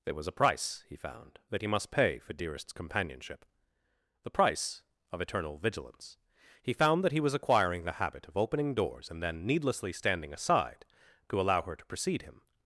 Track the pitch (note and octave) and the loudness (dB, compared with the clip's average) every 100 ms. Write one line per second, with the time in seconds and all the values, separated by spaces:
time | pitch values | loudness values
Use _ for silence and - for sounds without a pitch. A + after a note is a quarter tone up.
0 | - D2+ D#2+ - C#3+ D#2+ - - - C#2+ | -4 -4 -6 2 2 2 -6 -8 -14 -12
1 | - A#2 - - _ G#2 G#2+ G#2 - - | -12 -12 -18 -20 _ -4 0 0 0 2
2 | A2 B1+ - D#2 E2+ C#2+ - - D#2+ G#2 | 2 2 -10 -6 -6 -6 -12 -12 -4 -4
3 | E2+ C2 - - _ _ _ _ _ _ | -4 -8 -14 -16 _ _ _ _ _ _
4 | _ _ - - F3+ D2+ - - _ _ | _ _ -4 4 4 4 -6 -8 _ _
5 | _ F2 F2+ G2+ D#2 D2 G#2 - B1 - | _ -6 -2 -2 -4 -2 -2 -2 -12 -16
6 | - - _ _ - - - A#2 D#3 E3 | -20 -20 _ _ -20 -8 -6 4 4 6
7 | F#3 D3 D3 C#3 - A#2 F2+ F2 E2+ - | 4 4 2 2 4 6 6 2 -4 -2
8 | E2+ - - F#2+ A2 D3 D3 A#2 E2 A#1+ | -4 -4 -4 0 0 2 0 2 0 -2
9 | - E2 E2+ E2 F#2+ D#3+ C#3+ - G2 - | -12 -4 -4 -2 0 2 0 -2 -6 -2
10 | G#2 F2+ D2+ D2 - D#3 C2+ - - _ | 0 0 -4 -6 2 2 2 -8 -20 _
11 | - _ _ G2+ F#2+ F2+ F2 D#2 - F2+ | -20 _ _ 0 4 2 0 -10 -10 -4
12 | - F3 - A#1 _ _ | -2 -4 -6 -20 _ _